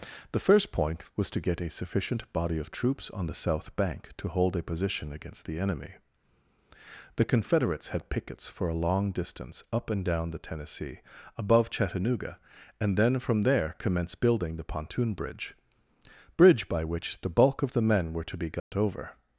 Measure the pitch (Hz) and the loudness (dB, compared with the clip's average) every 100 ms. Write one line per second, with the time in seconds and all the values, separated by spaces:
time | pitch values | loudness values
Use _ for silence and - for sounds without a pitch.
0 | - - - - - 208 - - 78 82 | -16 -18 -6 -2 6 6 4 0 0 -2
1 | - - 98 92 90 85 87 - 90 104 | -6 -4 -2 0 0 -2 -4 -6 -2 -2
2 | - 117 - 82 87 80 73 - 123 139 | 0 -4 -2 -2 0 -2 -4 -2 -2 -2
3 | - 101 85 - 90 78 - - 95 71 | -6 -6 -4 -2 0 -2 -2 -2 -2 -2
4 | - - 87 92 90 87 82 82 95 - | -12 -10 -4 2 2 2 -4 -2 -2 -2
5 | 76 73 76 - - 80 98 80 - - | -8 -10 -12 -12 -8 -2 -2 -2 -8 -18
6 | _ _ _ _ _ _ _ - - - | _ _ _ _ _ _ _ -20 -20 -20
7 | - - 123 120 - 165 117 78 - 87 | -12 -2 2 2 2 2 2 -2 -4 -8
8 | - - - 64 - - 87 82 85 95 | -4 -6 -6 -12 -12 -4 -2 0 0 0
9 | 101 92 85 - 64 - - 117 - 104 | 0 -2 -6 -8 -12 -12 -6 -6 -2 -2
10 | 90 82 85 80 - 78 73 - 71 - | 0 -2 -2 -6 -8 -10 -8 -8 -8 -10
11 | - - - - 101 113 113 - 98 92 | -18 -20 -16 -8 4 4 4 0 0 0
12 | 104 120 - 82 _ - - _ 104 95 | 0 0 -4 -10 _ -20 -20 _ 0 4
13 | 113 127 - 110 107 131 80 - - 87 | 4 2 2 2 4 4 0 -2 0 0
14 | 87 - 120 117 82 80 80 82 78 - | 0 0 2 2 0 -4 -6 -6 -4 -2
15 | 120 95 67 - - - _ _ _ _ | -2 -2 -6 -6 -12 -14 _ _ _ _
16 | - - - - 180 127 - 82 80 85 | -20 -20 -14 8 8 8 2 -2 0 -2
17 | - - 95 85 135 - 127 120 110 104 | -4 -6 0 4 4 4 0 2 4 4
18 | 82 82 80 85 80 - _ 98 107 - | 2 -4 -6 -6 -6 -6 _ 0 0 -2
19 | - - _ | -10 -14 _